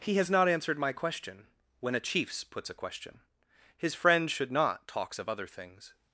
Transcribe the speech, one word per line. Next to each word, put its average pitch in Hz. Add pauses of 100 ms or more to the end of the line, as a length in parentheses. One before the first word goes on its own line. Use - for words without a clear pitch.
He 208
has 185
not 185
answered 160
my 139
question; 104 (340)
when 123
a 123
chiefs -
puts -
a -
question, - (580)
his 165
friend 170
should 127
not 131
talks -
of 98
other 101
things." 92 (200)